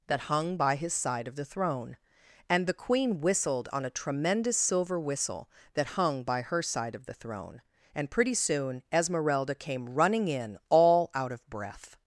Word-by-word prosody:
that 145 - 0
hung 160 +4 -1
by 140 -3 +3
his 170 +3 -4
side 125 0 -1
of 125 - -11
the 145 0 -6
throne; 150 -6 -4 0.5
and 180 +1 +3
the 185 - 0
queen 250 -1 0
whistled 155 -7 +1
on 140 -1 -3
a 125 - -6
tremendous 190 +12 0
silver 180 -1 +2
whistle 140 -3 -3 0.3
that 145 -3 -2
hung 155 -9 0
by 125 0 -1
her 170 +8 -2
side 115 -5 -3
of - - -15
the - - -11
throne; 100 -9 -12 0.3
and 145 -1 -4
pretty 245 - +2
soon 135 - 0
Esmeralda 155 -5 +1
came 125 -3 -8
running 185 - +3
in 120 -9 -4
all 170 +1 +7
out 130 -1 -3
of 125 0 -12
breath. 105 -2 -12
145 Hz, 180 wpm, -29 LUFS, 130-175 Hz, 0.5 s, all